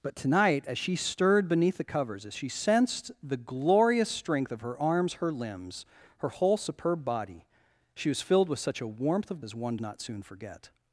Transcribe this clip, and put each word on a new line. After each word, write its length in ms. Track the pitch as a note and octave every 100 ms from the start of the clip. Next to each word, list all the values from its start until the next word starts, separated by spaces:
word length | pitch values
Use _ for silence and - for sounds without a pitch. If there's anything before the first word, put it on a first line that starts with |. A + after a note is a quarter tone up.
But 120 | C#3
tonight 480 | - C3+ F3 G3 C#3+ -
as 100 | B2
she 180 | -
stirred 520 | F3+ - - F#3 G3+ F3+
beneath 300 | E3+ F3 -
the 60 |
covers, 420 | D3 D3+ B2 G2
as 80 | G#2
she 160 | - C3+
sensed 600 | - - A3+ B3 - - -
the 160 | C#3 C3
glorious 720 | A#2+ C3 D3 G3 A#3 A#3 A3
strength 420 | - - D3 C3
of 100 | A2+
her 180 | A#2+ B2
arms, 340 | D3+ E3+ D3
her 160 | - E3+
limbs, 540 | C#3+ A#2 F#2+ F#2 - - - - _
her 120 | C#3
whole 280 | - F#3 G#3
superb 480 | - - E3+ E3+
body, 400 | B2+ A#2 G2+ E2+ _ _ _ _ _
she 160 | - D#3
was 120 | C3+
filled 280 | - F#3 F3+
with 100 | C3+
such 220 | - -
a 60 | A2+
warmth 420 | A2 C#3 F#3+ G3+
of 120 | F3
as 120 | A2+
one 220 | A2+ A#2+ A2+
not 200 | G#2+ -
soon 220 | - G#2
forget. 480 | F#2+ G2 G#2 E2+ - _ _